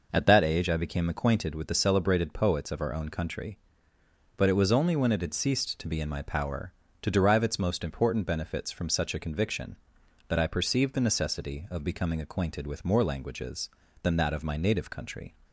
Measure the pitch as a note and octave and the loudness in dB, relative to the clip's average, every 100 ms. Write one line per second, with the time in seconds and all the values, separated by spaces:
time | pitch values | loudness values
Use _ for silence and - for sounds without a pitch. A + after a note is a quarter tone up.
0 | _ E2+ D#2+ G#2 D#2 E2 F2 E2 E2 F2+ | _ 2 8 8 8 2 2 0 0 0
1 | E2+ E2 A#2+ A2 E2 D#2 D#2 E2 G2+ F#2+ | -2 2 2 2 0 -6 -4 0 2 2
2 | F2 F2+ D#2+ - G#2+ D2+ - D#2 D2+ D2 | 4 2 2 0 2 2 -2 -4 -2 -4
3 | D#2 - E2+ - - G2+ _ _ _ _ | -4 -4 -6 -6 -10 -12 _ _ _ _
4 | _ _ _ - G2 F#2+ G2 A#2+ E3+ D#3 | _ _ _ 2 4 4 4 4 4 2
5 | B2 G2+ E2 - C#3 C3+ - - D#2+ D#2+ | 2 0 -2 -2 -2 -2 -4 -6 -4 -2
6 | D2+ D2 - D2+ C#2+ C2+ F2 _ _ _ | -2 -4 -4 -4 -2 -6 -10 _ _ _
7 | - G2 G2 A2 A2 - F2+ - D#2+ - | 0 4 6 6 2 0 -2 -2 -8 0
8 | A#2 A2+ F2+ D#2+ D#2 D#2+ - - D#2+ - | 0 2 -2 -2 -2 -6 -6 -8 -4 -2
9 | E2 D#2 E2 D#2 G#2+ - - - _ _ | -2 -4 -6 -2 -2 -4 -10 -14 _ _
10 | _ _ _ E2 D#2+ - - B2+ C3+ C3+ | _ _ _ 0 0 0 0 0 0 0
11 | A#2 - D2+ - D2 D2 F2+ F2 D2+ - | 0 0 -2 -4 -6 -8 -8 -4 -4 -2
12 | F2 D#2+ D2 - E2 - C#2+ C#2+ E2 A2 | -2 -2 -4 -4 -4 -4 -8 -6 0 2
13 | F2+ C2+ C2 - B1+ - - _ _ _ | 2 -2 -6 -8 -8 -8 -12 _ _ _
14 | F2+ E2 D2+ D2 D2+ D2+ F#2 G2+ - - | 0 2 2 0 -2 0 0 0 -4 -12
15 | - - - _ _ | -10 -12 -14 _ _